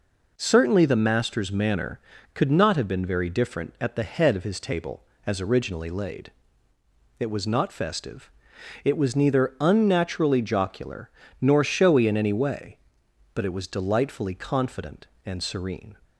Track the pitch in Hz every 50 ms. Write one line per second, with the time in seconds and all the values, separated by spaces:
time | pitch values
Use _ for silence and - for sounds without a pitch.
0 | _ _ _ _ _ _ _ - - - - 233 262 247 226 180 165 131 127 110
1 | 110 110 110 113 117 - - 117 101 92 98 98 104 107 104 87 - 58 - -
2 | _ _ - - - _ _ - 156 131 143 170 202 220 190 151 113 95 95 92
3 | 92 87 92 90 90 87 87 120 120 - - 85 82 - - _ 120 120 - 120
4 | 110 - - - 165 143 107 92 92 107 90 - - - - 82 - 69 53 -
5 | _ _ _ _ _ 104 104 92 92 90 120 127 120 98 90 80 82 82 87 98
6 | 101 87 - - - - _ _ _ _ _ _ _ _ _ _ _ _ _ _
7 | _ _ _ _ 120 113 107 104 95 107 110 127 170 - - - 98 80 - -
8 | - - 57 127 - - _ _ _ _ _ - - - - - _ 139 143 160
9 | 143 127 117 139 143 143 131 135 131 127 - _ 147 165 202 226 220 202 185 175
10 | 170 - - - 165 143 135 127 117 101 113 98 95 92 - - - 65 67 -
11 | - _ _ - - - - - 131 131 147 147 143 - - - 190 185 156 131
12 | 117 107 104 107 107 104 101 107 139 143 127 - - - - _ _ _ _ _
13 | _ _ _ _ _ _ _ 117 101 95 87 98 90 - - 101 95 95 104 117
14 | 139 139 - - 107 95 92 - - - 147 131 127 123 - - - 71 - -
15 | - _ _ _ _ 101 92 90 - - - 98 90 95 90 - - 107 - _
16 | _ _ _